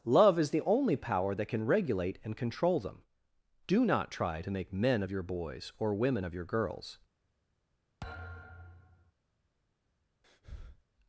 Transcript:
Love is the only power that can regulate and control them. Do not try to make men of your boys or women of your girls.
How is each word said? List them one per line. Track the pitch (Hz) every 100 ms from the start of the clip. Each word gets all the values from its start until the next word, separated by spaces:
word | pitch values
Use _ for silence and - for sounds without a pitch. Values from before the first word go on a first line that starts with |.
Love | 123 143 208 170
is | 147
the | 160
only | 165 233 269
power | 143 - 98 95
that | 101 104
can | 110
regulate | 110 196 160 95 90 -
and | 110
control | 107 120 - 170 170
them. | 95 - _ _ _ _ _ _ -
Do | 202
not | 240 120 76
try | - 92 80
to | 92
make | 98 87
men | 95 123 117
of | 95
your | 98
boys | 87 90 82 64 - -
or | 110
women | 101 127 113
of | 90
your | 87
girls. | 85 113 101 - - - _ _ _ _ _ _ _ _ _ _ - - - - - - - - - - _ _ _ _ _ _ _ _ _ _ _ _ _ _ - - - - _ _